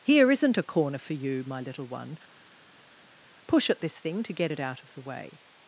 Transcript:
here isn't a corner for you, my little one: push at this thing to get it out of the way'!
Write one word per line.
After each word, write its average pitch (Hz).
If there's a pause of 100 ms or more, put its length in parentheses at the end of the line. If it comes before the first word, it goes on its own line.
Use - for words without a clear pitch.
here 277
isn't 269
a 175
corner 143
for -
you, 135
my 131
little 131
one: 123 (1300)
push -
at -
this 160
thing 180
to 185
get 160
it 151
out 131
of -
the 143
way'! 131 (280)